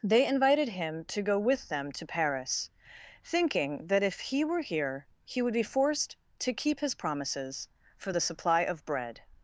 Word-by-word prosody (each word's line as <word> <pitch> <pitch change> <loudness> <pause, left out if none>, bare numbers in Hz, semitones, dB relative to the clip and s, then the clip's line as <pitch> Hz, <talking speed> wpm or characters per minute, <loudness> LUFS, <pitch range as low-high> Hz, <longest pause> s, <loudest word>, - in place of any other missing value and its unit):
They 225 +6 +6
invited 275 +1 +5
him 165 -5 -5
to 200 +3 -3
go 205 0 +2
with 255 +6 +1
them 145 -2 -3
to 150 +5 -9
Paris, 145 -6 -1 0.5
thinking 280 - 0
that 195 +1 +4
if 195 -2 0
he 275 +3 0
were 340 +2 0
here 145 - -3 0.2
he 250 - -3
would 245 -1 +1
be 230 - +3
forced 280 +6 +1 0.2
to 255 - 0
keep 300 +4 0
his 290 -3 -1
promises 140 -2 -4 0.3
for 195 - -5
the 175 -2 +1
supply 170 0 +3
of 175 -3 -3
bread. 125 -6 -4
190 Hz, 180 wpm, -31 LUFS, -, 0.5 s, They